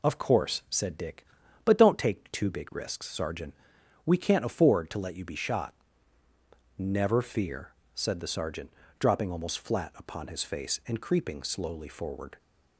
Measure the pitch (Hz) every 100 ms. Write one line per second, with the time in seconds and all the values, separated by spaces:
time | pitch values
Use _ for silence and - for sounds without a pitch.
0 | 147 - - 120 - - _ - 95 78
1 | 80 - _ _ _ _ - 214 220 208
2 | 117 95 _ - 101 76 73 - - -
3 | - - 78 80 76 - _ _ _ _
4 | - 180 - 196 117 - 160 95 80 104
5 | 92 87 90 76 - 110 67 _ _ _
6 | _ _ _ _ _ - _ - 95 98
7 | 101 117 120 117 90 67 - _ _ -
8 | - 87 - - 80 80 71 _ - _
9 | 123 101 101 85 82 - - 107 80 -
10 | - 85 73 80 - 76 67 - - 117
11 | - 175 - 73 - - 82 80 76 -
12 | 80 69 69 - _ _ _